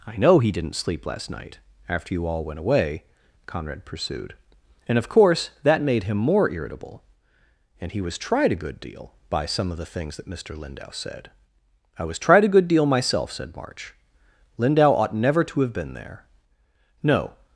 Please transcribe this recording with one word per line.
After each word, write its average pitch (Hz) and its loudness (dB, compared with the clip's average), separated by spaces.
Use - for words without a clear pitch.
"I 113 -12
know 156 8
he 113 4
didn't 82 -6
sleep - -6
last - -8
night, - -12
after 87 -4
you 85 -2
all 82 -4
went 76 -10
away," 82 -2
Conrad 76 -10
pursued, - -10
"and 120 2
of 117 -2
course 185 6
that 151 4
made 127 0
him 104 -2
more 160 2
irritable; - -10
and - -8
he 104 -4
was 87 -6
tried 269 0
a 92 -4
good 73 -10
deal - -16
by 76 -2
some 92 -4
of 80 -8
the 82 -8
things 78 -10
that - -14
Mister 85 -12
Lindau 71 -14
said." - -12
"I 85 -4
was 80 -6
tried 196 8
a 196 0
good 185 6
deal 160 4
myself," 120 0
said - -12
March. - -16
"Lindau 147 6
ought - 2
never 135 2
to 147 -2
have 123 0
been 78 -6
there." - -16
"No." 117 2